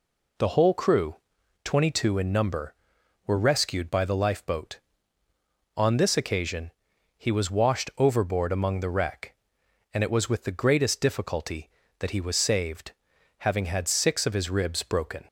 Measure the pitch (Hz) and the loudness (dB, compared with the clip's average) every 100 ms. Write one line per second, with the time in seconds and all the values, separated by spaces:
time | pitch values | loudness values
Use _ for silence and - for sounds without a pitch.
0 | _ _ _ _ 107 - 175 180 - 139 | _ _ _ _ 0 4 4 4 2 2
1 | 78 - _ _ _ _ - 143 156 - | 2 -8 _ _ _ _ -2 0 2 0
2 | 110 98 92 104 104 80 73 _ _ _ | 0 0 2 0 0 -4 -8 _ _ _
3 | _ _ - 101 120 147 - 92 85 95 | _ _ -2 2 4 2 -2 -4 -2 0
4 | 95 98 104 95 - 82 - - _ _ | 0 0 0 -2 -4 -6 -6 -20 _ _
5 | _ _ _ _ _ _ _ - 110 120 | _ _ _ _ _ _ _ 0 2 4
6 | 196 - - 95 85 85 82 _ _ _ | 2 0 -2 -4 -2 -6 -10 _ _ _
7 | _ _ - 107 92 98 117 127 - - | _ _ -2 0 0 2 2 0 -6 2
8 | 135 120 92 90 87 95 95 95 92 92 | 2 2 0 -2 0 0 0 -2 -2 -2
9 | 80 - - _ _ _ _ _ _ 107 | -2 -6 -20 _ _ _ _ _ _ -2
10 | 107 113 107 117 - 92 127 147 131 - | 2 0 0 -2 -2 0 2 2 0 0
11 | 139 - - 85 - 80 - _ _ _ | -2 -2 -6 -6 -6 -10 -12 _ _ _
12 | 98 101 87 - - 104 85 78 - _ | -4 -2 -2 -2 0 0 -2 -8 -16 _
13 | _ _ _ _ 110 101 87 95 87 - | _ _ _ _ -2 0 -2 -2 -2 0
14 | 160 - 135 101 87 98 87 82 - 90 | 0 0 -2 -2 -2 -2 -2 -4 -2 -4
15 | 80 80 - | -4 -12 -14